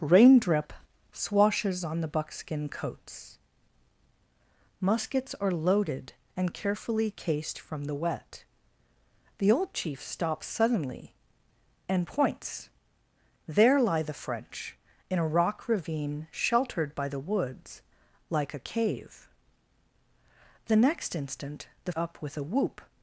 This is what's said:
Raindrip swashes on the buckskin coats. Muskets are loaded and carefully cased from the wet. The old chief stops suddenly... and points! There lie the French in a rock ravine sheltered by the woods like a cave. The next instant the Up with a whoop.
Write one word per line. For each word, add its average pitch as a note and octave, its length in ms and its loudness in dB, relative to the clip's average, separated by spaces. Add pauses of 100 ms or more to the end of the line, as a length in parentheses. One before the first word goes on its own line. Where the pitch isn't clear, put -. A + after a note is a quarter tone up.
Raindrip F3+ 680 8 (420)
swashes G3+ 720 2
on E3 180 -4
the E3 60 -2
buckskin D3+ 640 -4
coats. - 680 -10 (1400)
Muskets A3+ 600 -2
are G3 120 0
loaded D#3+ 640 -2 (220)
and F#3 200 -2
carefully G#3+ 560 -2
cased - 480 -4
from C#3+ 260 -8
the D3 80 -4
wet. D3 500 -6 (920)
The G3 140 4
old D#4+ 240 0
chief C#3+ 260 -6
stops - 460 -6
suddenly... G#3 680 -2 (720)
and F3+ 200 0
points! - 640 -2 (800)
There A#3+ 320 4
lie E3+ 220 2
the D3+ 100 -6
French - 640 -10 (340)
in F3+ 80 0
a E3 80 0
rock E3+ 400 0
ravine D#3 640 -4
sheltered - 640 -2
by C#3+ 140 -2
the C#3 100 -4
woods D#3 640 -6 (480)
like D3+ 240 -2
a C#3 60 -8
cave. - 680 -4 (1400)
The A3 80 4
next C4+ 400 2
instant C#3 500 -8 (160)
the F3 120 -4
Up E3 280 -4
with D3 160 -6
a C#3+ 60 -4
whoop. G3+ 360 -2 (220)